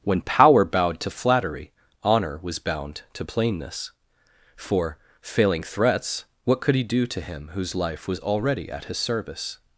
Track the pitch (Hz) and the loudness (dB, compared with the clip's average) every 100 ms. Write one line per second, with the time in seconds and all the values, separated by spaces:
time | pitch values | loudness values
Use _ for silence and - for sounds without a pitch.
0 | - 92 - - 143 127 92 95 87 80 | 0 -2 0 8 10 10 6 2 0 -2
1 | - - 123 127 95 69 80 _ _ _ | -8 -2 2 2 0 -8 -12 _ _ _
2 | 101 110 85 76 90 82 - 78 71 76 | 2 2 2 -6 -8 -6 -4 -4 -6 -12
3 | - - 85 - 113 90 67 - - _ | -16 -12 -6 -2 0 -2 -8 -10 -14 _
4 | _ _ _ _ _ - - 95 82 78 | _ _ _ _ _ -20 0 0 0 -6
5 | _ _ - - 101 82 80 - 120 104 | _ _ -4 2 4 2 -4 0 2 2
6 | - - - _ - 127 - 135 113 123 | -4 -10 -12 _ -2 0 2 0 0 0
7 | 120 - 82 78 73 92 90 92 85 78 | 0 -4 -8 -10 -8 -6 -4 -2 -4 -4
8 | - 90 - 104 131 120 78 71 - 92 | -6 -4 -2 -2 -2 -4 -6 -10 -8 -6
9 | - 113 - 76 - - _ | -4 -4 -6 -10 -12 -14 _